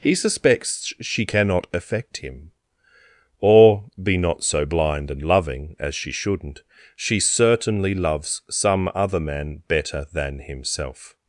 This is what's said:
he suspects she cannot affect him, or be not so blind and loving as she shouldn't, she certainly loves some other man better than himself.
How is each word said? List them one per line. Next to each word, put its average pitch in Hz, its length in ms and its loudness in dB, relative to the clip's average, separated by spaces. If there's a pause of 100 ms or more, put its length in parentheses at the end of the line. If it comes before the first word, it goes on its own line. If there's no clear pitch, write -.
he 160 140 2
suspects - 840 0
she - 260 -6
cannot 98 500 0
affect 107 440 -6
him, 67 340 -14 (880)
or 107 460 8 (160)
be 95 160 2
not 87 260 0
so 76 220 0
blind 73 460 -2
and 69 100 -8
loving 76 560 0
as 71 160 -6
she - 180 -10
shouldn't, 78 500 -6 (340)
she - 240 -2
certainly 107 760 2
loves 78 560 -4
some 95 460 0
other 95 240 -2
man 73 480 -6
better 73 440 -2
than 71 280 -6
himself. - 760 -10 (140)